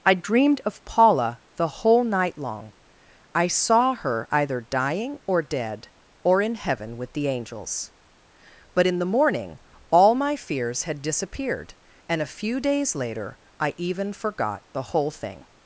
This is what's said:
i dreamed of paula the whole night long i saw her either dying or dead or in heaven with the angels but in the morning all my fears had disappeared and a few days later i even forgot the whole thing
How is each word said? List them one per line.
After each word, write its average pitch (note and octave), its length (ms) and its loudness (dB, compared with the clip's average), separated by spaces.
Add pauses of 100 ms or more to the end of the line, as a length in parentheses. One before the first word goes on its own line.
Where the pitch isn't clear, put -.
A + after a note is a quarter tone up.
i F#3+ 120 6
dreamed B3+ 500 2
of - 180 -4
paula C#3 580 4 (160)
the E3+ 100 2
whole A3+ 360 4
night F#3+ 320 0
long A2 380 -8 (640)
i E3+ 120 2
saw A#3+ 460 2
her B2 380 -4
either C#3+ 280 0
dying C#3 680 -2
or F3+ 160 2
dead A2+ 460 -6 (340)
or F#3 180 4
in A3+ 140 -2
heaven A#2 420 -4
with B2 160 -8
the D3 140 -2
angels A#2 640 -6 (840)
but F3+ 140 2
in F3+ 100 0
the F3+ 140 0
morning F#3 480 0 (320)
all G3 240 6
my C#4+ 200 0
fears B2+ 540 -4
had D3 140 -6
disappeared D#3 720 -6 (340)
and E3 100 0
a D3+ 160 -4
few A#3 240 -4
days C#4+ 360 0
later A2+ 420 -6 (220)
i D3+ 180 -2
even F3+ 340 -4
forgot A2+ 520 -4 (100)
the C3+ 160 -6
whole D3+ 220 0
thing F#2+ 340 -12 (200)